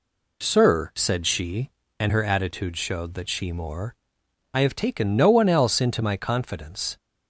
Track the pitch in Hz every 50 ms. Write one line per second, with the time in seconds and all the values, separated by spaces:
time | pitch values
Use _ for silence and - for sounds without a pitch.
0 | _ _ _ _ _ _ _ _ - - - 214 226 165 85 80 78 - _ -
1 | - - 98 90 85 - - - 87 85 90 110 135 - _ _ _ _ _ _
2 | 110 104 101 110 107 104 98 95 95 87 - - 98 90 85 - - - 98 85
3 | 85 85 87 90 87 - - - 95 90 85 85 82 76 76 87 98 120 - _
4 | _ _ _ _ _ _ _ _ _ _ - 131 135 139 - - - 254 - -
5 | 110 101 101 110 143 202 233 233 220 190 170 156 131 110 - - 127 123 - -
6 | 110 104 101 95 - - 120 127 123 - 98 78 78 78 95 - - - - _
7 | _ _ _ _ _